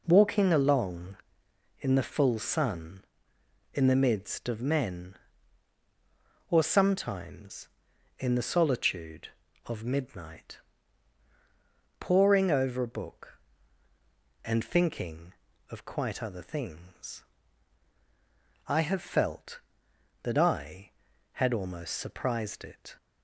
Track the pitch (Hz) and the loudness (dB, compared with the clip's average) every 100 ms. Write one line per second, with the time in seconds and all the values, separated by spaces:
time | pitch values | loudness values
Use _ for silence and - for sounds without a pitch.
0 | - 180 208 - 190 160 139 139 95 87 | 6 6 6 4 4 4 4 2 0 -6
1 | 90 95 _ _ _ _ _ _ 135 135 | -10 -14 _ _ _ _ _ _ 2 2
2 | - - 139 113 - - 135 85 80 95 | 2 2 2 2 -4 0 0 -2 -10 -14
3 | _ _ _ _ _ _ _ - 131 131 | _ _ _ _ _ _ _ 2 4 4
4 | 135 104 - - - 110 131 156 104 87 | 4 2 -4 -10 -6 -4 0 0 0 -4
5 | 90 - _ _ _ _ _ _ _ _ | -10 -16 _ _ _ _ _ _ _ _
6 | _ _ _ _ _ 165 151 202 196 190 | _ _ _ _ _ 2 4 4 4 2
7 | 120 95 85 82 101 - - _ _ _ | -4 -6 -8 -14 -16 -16 -18 _ _ _
8 | _ _ 127 123 - 180 160 123 - 90 | _ _ 0 0 0 2 2 2 -2 -4
9 | 80 80 - _ _ _ - 110 113 139 | -12 -14 -18 _ _ _ -8 -6 -2 -2
10 | 127 92 80 80 - - _ _ _ _ | -4 -12 -12 -14 -18 -20 _ _ _ _
11 | _ _ _ _ _ _ _ _ _ _ | _ _ _ _ _ _ _ _ _ _
12 | - 185 196 196 190 139 131 123 120 - | 2 4 6 4 4 2 2 -2 -4 -4
13 | 80 _ - - _ _ _ _ _ _ | -8 _ -20 -20 _ _ _ _ _ _
14 | _ _ _ _ - 113 - 175 175 - | _ _ _ _ -2 0 2 2 0 -2
15 | 87 80 85 - _ _ _ 113 - - | -8 -8 -16 -20 _ _ _ -14 -8 -4
16 | 123 - 110 92 85 151 110 78 90 _ | -4 -4 -6 -8 -8 -6 -6 -10 -20 _
17 | - - _ _ _ _ _ _ _ _ | -16 -16 _ _ _ _ _ _ _ _
18 | _ _ _ _ _ _ - 147 156 185 | _ _ _ _ _ _ 0 0 2 -2
19 | - 160 95 78 - - _ _ _ _ | 0 0 0 -4 -14 -18 _ _ _ _
20 | _ _ 120 120 170 90 71 85 - _ | _ _ -2 2 2 2 -6 -16 -20 _
21 | _ _ _ - 127 113 92 87 87 - | _ _ _ -2 0 0 -2 -6 -8 -8
22 | - - 127 117 107 - 80 - - - | -10 -4 -2 -2 -4 -8 -14 -16 -20 -20
23 | _ _ | _ _